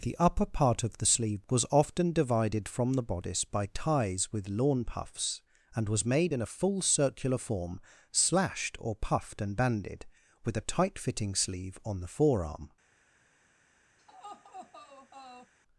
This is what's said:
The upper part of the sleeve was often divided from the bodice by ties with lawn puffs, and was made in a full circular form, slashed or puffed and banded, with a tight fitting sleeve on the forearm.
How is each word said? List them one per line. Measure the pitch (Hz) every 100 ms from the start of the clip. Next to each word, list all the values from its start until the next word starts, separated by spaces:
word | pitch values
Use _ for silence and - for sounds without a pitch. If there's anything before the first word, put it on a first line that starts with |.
The | 117 -
upper | 175 - 208
part | - 135 117
of | 113 -
the |
sleeve | 107 - 110 104 -
was | 127 127
often | 147 151 - 175
divided | 165 131 117 110 107 95
from | - 123
the | 135
bodice | 117 87 92 90
by | - 104 101
ties | - 156 147 104 92 -
with | 110 98
lawn | 101 139 131
puffs, | 110 - - - - - _ _ _
and | - 104
was | 107 110
made | 139 175
in | 131
a | 104
full | - 185 196
circular | - - 139 - 131 127
form, | - 101 87 90 - - _
slashed | - - 170 175 - - -
or | 117
puffed | 104 - 143 - -
and | 101 101
banded, | 127 110 90 - - _ _ _
with | -
a | 107 -
tight | - 190 -
fitting | - - 101
sleeve | 92 - 90 92 -
on | 110 98
the | 87
forearm. | - 151 113 80 76 - _ _ _ _ _ _ _ _ _ _ _ _ _ - - 415 - - 370 - 330 294 269 262 269 262 247 247 _ _